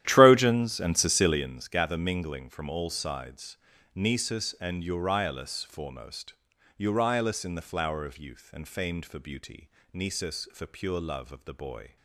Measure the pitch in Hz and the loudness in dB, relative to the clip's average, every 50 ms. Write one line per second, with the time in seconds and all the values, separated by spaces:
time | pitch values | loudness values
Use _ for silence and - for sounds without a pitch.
0 | _ - - 135 131 131 127 123 127 120 117 120 117 110 - - 87 85 82 - | _ 4 10 12 12 12 12 10 8 4 4 2 0 -2 -4 -2 -2 0 2 2
1 | - 85 - - 98 85 78 73 67 65 64 62 - - - 87 85 80 87 82 | 2 2 4 4 6 4 4 2 -2 -4 -8 -12 -14 -4 -2 -2 0 0 -2 -2
2 | 85 90 92 90 85 78 71 65 65 62 - - 76 71 76 85 85 85 - - | -2 -2 -2 -2 -4 -6 -8 -10 -12 -14 -12 -10 -8 -6 -4 -4 -4 -4 -6 -6
3 | - 80 71 67 64 64 65 - - - - _ _ - - - _ _ _ 92 | -6 -6 -6 -6 -8 -12 -16 -16 -18 -18 -18 _ _ -20 -20 -20 _ _ _ -2
4 | 98 110 120 117 - - 117 113 - - - - 90 90 90 90 85 87 87 87 | 0 0 0 0 -2 -4 -4 -4 -6 -8 -8 -8 -8 -6 -6 -6 -4 -4 -4 -2
5 | 87 95 95 104 101 82 67 64 65 - - - - - - - 73 69 64 62 | 0 0 0 0 -2 -2 -6 -8 -10 -10 -10 -12 -12 -12 -12 -12 -12 -10 -12 -14
6 | 55 62 - - - - - _ _ _ _ _ _ - _ - 101 104 104 117 | -16 -14 -16 -16 -16 -18 -20 _ _ _ _ _ _ -20 _ -4 -2 0 2 2
7 | 117 117 120 120 113 113 107 - - 90 87 82 - - - 87 80 78 78 78 | 2 2 2 2 0 0 -2 -4 -6 -6 -8 -8 -8 -6 -4 -2 -2 -2 -2 -4
8 | 76 71 69 73 73 67 58 - - - - 76 78 - - 98 92 87 87 85 | -6 -8 -10 -12 -16 -16 -16 -18 -20 -16 -14 -14 -14 -10 -6 -4 -4 -4 -4 -6
9 | 80 - - 76 69 73 69 67 - - - - - _ _ _ _ _ - 90 | -8 -10 -14 -14 -12 -12 -12 -12 -14 -16 -20 -20 -20 _ _ _ _ _ -8 -6
10 | 95 98 - - 95 82 - - - - - - 80 - - - - 92 90 87 | -6 -4 -4 -6 -6 -6 -8 -10 -12 -14 -12 -14 -14 -14 -10 -8 -4 -4 -2 -2
11 | 85 80 71 67 64 65 69 65 _ 71 67 - 71 65 62 55 52 - - _ | -4 -4 -6 -8 -10 -12 -18 -16 _ -16 -14 -12 -12 -12 -12 -12 -16 -20 -20 _